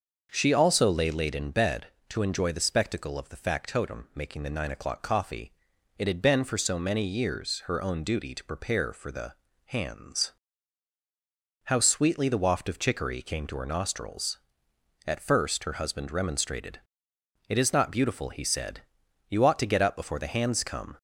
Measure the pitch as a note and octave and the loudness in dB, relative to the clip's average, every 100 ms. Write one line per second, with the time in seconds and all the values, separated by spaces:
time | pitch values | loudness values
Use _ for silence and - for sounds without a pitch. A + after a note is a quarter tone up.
0 | _ _ _ - C#3 C3 E3+ E3+ A2 E2 | _ _ _ 0 4 6 6 6 4 6
1 | E2 D#2+ D#2 C#2 D2 F2+ G#2+ A#1+ - _ | 2 2 0 -2 -2 2 2 0 -10 _
2 | _ - G2 F#2 F2 D#2+ - A#2 G#2 F2 | _ -2 0 2 0 2 0 2 0 -4
3 | D2+ C#2+ - - - D2+ - B2 G2+ A1+ | -4 -6 -8 -6 -2 -2 -2 -2 -2 -6
4 | A#1 - D2 D2+ C#2+ D#2 D2+ C#2 C2+ A1 | -12 -10 -8 -6 -6 -4 -4 -4 -6 -6
5 | - G#2+ - A#1 - _ _ _ _ - | 0 -2 0 -10 -12 _ _ _ _ -4
6 | G2 F2 C3 C3+ C3 G#2+ - F2+ F2+ G#2+ | -2 4 4 4 2 -2 0 0 0 0
7 | G2 G#2 A2+ C2 - - - E2+ F#2+ E2+ | 0 0 -2 -2 -6 -8 -4 -2 0 -2
8 | D#2 A2+ C2 - - D#2 - A2+ B1+ - | 0 -2 -2 -10 -10 -8 -2 0 -2 -6
9 | D2+ B1+ A#1+ - _ _ _ B2 C#2+ G#1+ | -10 -8 -10 -12 _ _ _ -6 -6 -10
10 | - - - _ _ _ _ _ _ _ | -10 -4 -4 _ _ _ _ _ _ _
11 | _ _ _ _ _ _ - B2+ - - | _ _ _ _ _ _ 0 4 4 4
12 | D3+ - C3+ A#2 F#2 F2+ - - - - | 2 4 0 4 4 4 0 0 0 0
13 | C#2 B1+ - D#2+ D2 C2+ C2 E2 F#2+ - | -4 -4 -6 -6 -4 -6 -2 -2 -2 -6
14 | G1+ - - - _ _ _ _ _ _ | -10 -6 -6 -6 _ _ _ _ _ _
15 | - D2+ - C#3 D2 - - - D#2 - | -4 -4 2 2 2 -4 -4 -4 -4 -4
16 | C#2+ E2 F#2 D2 - B1+ - - _ _ | -4 -2 0 0 -2 -4 -8 -16 _ _
17 | _ _ _ _ _ A2 C3 D3 A2+ G#2+ | _ _ _ _ _ 0 2 2 2 0
18 | B2+ - C2+ - C#2 C2 A1 - _ _ | 0 -2 -8 -6 -2 -2 -4 -10 _ _
19 | _ _ _ G2+ C3+ - G#2+ G2+ G2 - | _ _ _ 4 4 4 0 4 2 0
20 | - D2 D2 A#2 A#2+ A2+ - A#2+ G#2 D#2 | -6 -6 -4 -2 0 -2 -4 -8 -10 -14